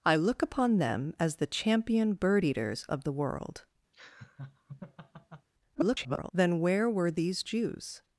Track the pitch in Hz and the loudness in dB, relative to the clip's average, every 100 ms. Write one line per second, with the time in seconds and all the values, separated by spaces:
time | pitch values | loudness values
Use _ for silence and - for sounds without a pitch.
0 | - 156 180 254 311 - 247 214 127 107 | 4 4 4 0 -2 0 2 4 2 0
1 | 143 - 165 - 147 - 214 226 226 226 | -4 -2 -2 0 -4 -2 2 2 2 2
2 | 220 196 185 202 165 123 110 110 - 143 | 2 2 2 4 2 0 -2 -6 -6 -4
3 | 147 139 143 - - 160 _ _ _ _ | -4 -2 -2 -4 -8 -14 _ _ _ _
4 | - - - - 135 _ _ 139 - - | -20 -20 -20 -16 -18 _ _ -18 -18 -20
5 | - - _ 156 _ _ _ - 190 254 | -20 -20 _ -20 _ _ _ 0 0 0
6 | 127 - - 175 175 170 175 196 233 202 | -4 -6 -2 2 4 4 2 2 2 2
7 | 175 165 170 185 - 220 220 - - - | 0 0 -2 -2 -4 -2 -4 -6 -14 -16
8 | _ | _